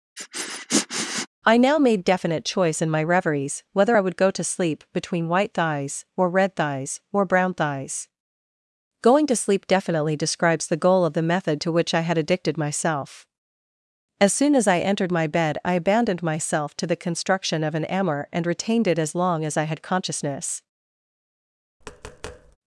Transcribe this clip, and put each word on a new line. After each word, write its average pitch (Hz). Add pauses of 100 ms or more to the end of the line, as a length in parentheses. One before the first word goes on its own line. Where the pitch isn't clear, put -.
(1500)
I 226
now 269
made 226
definite 175
choice 170
in 160
my 156
reveries 156 (100)
whether 214
I 208
would 185
go 190
to 185
sleep 160 (100)
between 170
white 185
thighs, 151 (100)
or 185
red 190
thighs, 143 (100)
or 202
brown 185
thighs. 143 (920)
Going 285
to 269
sleep 202
definitely 160
describes 160
the 170
goal 185
of 156
the 165
method 165
to 165
which 165
I 165
had 165
addicted 160
myself. 147 (920)
As 202
soon 294
as 226
I 175
entered 190
my 165
bed 156
I 180
abandoned 196
myself 156
to -
the 170
construction 175
of 156
an 156
amour 175
and 170
retained 220
it 170
as 156
long 175
as 151
I 156
had 151
consciousness. 160 (2250)